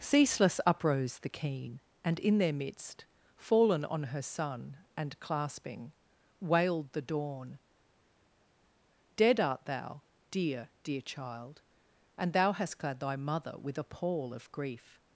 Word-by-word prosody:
Ceaseless 265 - +6
uprose 150 -7 +3
the - - -6
keen, 130 -4 -6 0.2
and 165 0 +1
in 210 0 +5
their 175 -5 +4
midst, 140 -2 -7 0.3
Fallen 220 -9 +5
on 155 -2 -3
her 140 +1 -5
son 135 -2 -5 0.2
and 150 -3 -5
clasping, 150 -4 -5 0.5
wailed 170 -5 +2
the 155 - -3
Dawn; 145 -2 -5 1.6
"Dead 235 +3 +8
art 150 - +1
thou, 140 +1 -6 0.3
dear, 150 -11 -2
dear 140 -3 -4
child, 125 +1 -10 0.5
and 175 -2 -1
thou 190 +2 +6
hast 200 -4 -4
clad 140 -4 -5
Thy 135 0 -2
mother 150 +3 -4
with 140 +2 -6
a - - -4
pall 165 -8 -4
of - - -13
grief. 135 -5 -8
150 Hz, 135 wpm, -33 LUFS, 135-175 Hz, 1.6 s, Dead